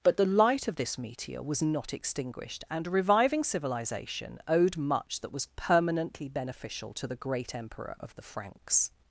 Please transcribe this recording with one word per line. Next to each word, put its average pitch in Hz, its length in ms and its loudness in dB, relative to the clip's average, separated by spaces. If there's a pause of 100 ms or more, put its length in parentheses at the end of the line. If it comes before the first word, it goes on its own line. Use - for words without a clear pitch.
But 180 140 4
the 202 80 4
light 214 420 4
of 175 100 -4
this - 200 -4
meteor 123 460 -8
was 143 180 -2
not 156 320 0
extinguished, - 760 -8
and 165 160 -4
reviving 208 560 4
civilization 123 1040 -4
owed 175 300 6
much 143 440 0
that - 100 -8
was - 240 -6
permanently 170 720 2
beneficial 127 680 -8
to - 140 -6
the 123 80 -4
great 127 380 -4
Emperor - 460 -8
of - 160 -14
the - 60 -14
Franks. - 680 -2 (180)